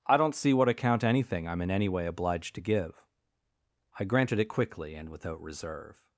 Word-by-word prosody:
I - - +7
don't 155 -1 +2
see 140 -1 +3
what 130 -1 +5
account 120 -1 +2
anything 115 -8 +1
I'm 85 +1 -4
in 90 +1 -2
any 100 +2 +1
way 90 -3 -2
obliged 85 0 -3
to - - -9
give." 105 -6 -2 0.9
I 100 - -2
granted 125 +1 +2
it 110 - +3
quickly 80 -6 -4
and 80 +1 -12
without 80 0 -10
reserve. 80 +2 -12
95 Hz, 195 wpm, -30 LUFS, 85-120 Hz, 0.9 s, I